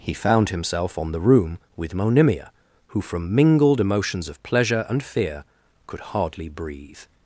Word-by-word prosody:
He - - -6
found 110 -1 +2
himself 85 0 -4
on 80 +1 -5
the 80 0 -6
room 95 -7 +4 0.2
with 80 +1 -8
Monimia, 120 +11 +2 0.4
who - - -4
from 85 +2 -7
mingled 145 -2 +5
emotions 100 -4 -1
of - - -15
pleasure 120 -2 +1
and 130 +5 -2
fear 75 - -5 0.4
could - - -12
hardly 80 0 -6
breathe. 75 -2 -13
95 Hz, 155 wpm, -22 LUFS, 85-120 Hz, 0.4 s, mingled